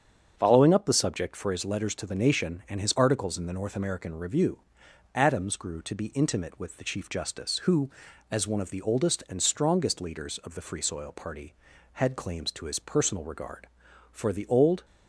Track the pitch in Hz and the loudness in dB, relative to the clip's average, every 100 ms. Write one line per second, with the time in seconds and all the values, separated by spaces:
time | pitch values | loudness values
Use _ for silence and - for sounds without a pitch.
0 | _ _ _ _ 101 123 147 196 - 120 | _ _ _ _ 6 8 8 6 4 2
1 | 95 - 87 - 101 90 98 104 104 - | 2 -2 -6 -4 -4 -2 -2 -2 -2 -6
2 | 98 95 123 147 82 87 - 101 104 - | -4 2 2 2 -2 -8 -8 -2 0 4
3 | 131 135 95 87 87 92 101 101 98 92 | 4 2 -2 -4 -6 -4 -4 -4 -4 -4
4 | 92 80 90 139 160 - _ _ - - | -8 -8 -2 2 0 0 _ _ -20 -20
5 | _ 123 147 123 95 - 95 82 - 101 | _ 2 2 2 -2 -6 -6 -8 -8 -6
6 | 107 135 156 104 82 - 87 - - 101 | -4 0 0 0 -4 -8 -12 -8 -8 -6
7 | - 92 85 - - - - 170 135 - | -6 -6 -6 -8 -6 0 2 2 2 -8
8 | - - _ 110 101 104 92 95 107 123 | -20 -20 _ -4 0 -2 -2 -4 0 2
9 | 175 - - 92 - - 147 180 117 - | 2 0 -6 -2 -2 2 2 2 2 -2
10 | 87 80 71 - 87 82 - 80 - 73 | -4 -6 -8 -10 -10 -12 -10 -4 -4 -4
11 | 73 - 82 73 73 _ - - - - | -10 -10 -10 -10 -14 _ -20 -20 -20 -2
12 | 131 131 95 85 76 - 78 - - 147 | 0 0 -6 -6 -6 -8 -8 -8 0 0
13 | 143 92 78 73 64 - - _ - - | 2 -2 -8 -8 -10 -12 -18 _ -20 -20
14 | - - 110 98 - 123 151 180 - _ | -20 -4 -2 -2 2 6 6 4 -6 _